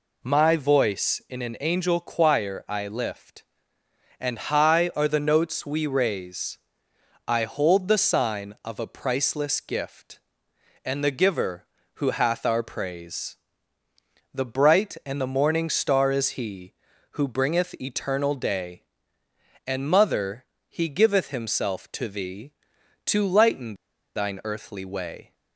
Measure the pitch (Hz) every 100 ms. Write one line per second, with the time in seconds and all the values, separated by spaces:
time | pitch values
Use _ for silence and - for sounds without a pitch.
0 | _ _ 120 143 160 165 135 143 117 98
1 | - - _ 127 120 117 160 180 175 175
2 | - - 156 135 101 95 - 104 101 110
3 | 113 87 - - _ _ _ _ _ _
4 | _ _ 127 117 - 147 156 165 175 151
5 | 151 151 147 156 165 - 147 156 151 135
6 | 120 98 90 90 - - _ _ _ _
7 | _ _ - 120 113 - 151 190 185 208
8 | - 151 120 104 101 101 - 113 110 -
9 | 131 131 - 151 143 - - 110 87 -
10 | _ - _ _ _ _ _ _ 131 143
11 | 143 135 185 151 101 90 _ _ _ -
12 | 135 120 120 117 123 113 117 - 95 87
13 | 85 - - - _ _ _ _ _ _
14 | _ _ _ 131 127 131 147 175 214 -
15 | - 139 131 131 147 160 165 - - 135
16 | 135 139 135 - 113 95 92 _ _ _
17 | _ - 139 120 135 170 180 - 131 -
18 | - 135 143 139 113 98 90 87 _ _
19 | _ _ _ _ _ _ - 131 139 185
20 | 202 117 98 113 _ _ _ - 165 139
21 | 214 196 - 131 113 - 107 92 - -
22 | 117 101 92 95 139 _ _ _ _ _
23 | - 208 196 190 226 233 120 101 _ _
24 | _ 107 101 98 110 107 - 98 95 95
25 | 87 87 92 _ _